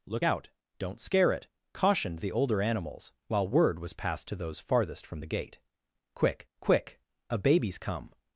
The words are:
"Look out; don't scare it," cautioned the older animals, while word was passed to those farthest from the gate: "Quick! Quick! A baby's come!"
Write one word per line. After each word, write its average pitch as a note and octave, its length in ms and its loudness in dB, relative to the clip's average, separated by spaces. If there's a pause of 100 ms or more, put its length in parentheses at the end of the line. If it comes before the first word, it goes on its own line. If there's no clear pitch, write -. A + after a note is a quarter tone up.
"Look A2+ 200 -2
out; C3+ 280 0 (280)
don't F#2 220 -6
scare F#3 320 4
it," - 160 -4 (240)
cautioned A#2 480 0
the F#2 120 -2
older A2 300 0
animals, G2+ 500 -4 (140)
while G2+ 220 0
word A2+ 300 2
was E2+ 140 -8
passed - 360 -4
to G2 80 -6
those E2 240 -6
farthest G2+ 440 0
from D#2 160 -8
the D2+ 80 -8
gate: E2+ 320 -6 (560)
"Quick! - 340 -2 (120)
Quick! - 400 0 (300)
A A2+ 80 0
baby's B2+ 400 2
come!" D#2 340 -6 (220)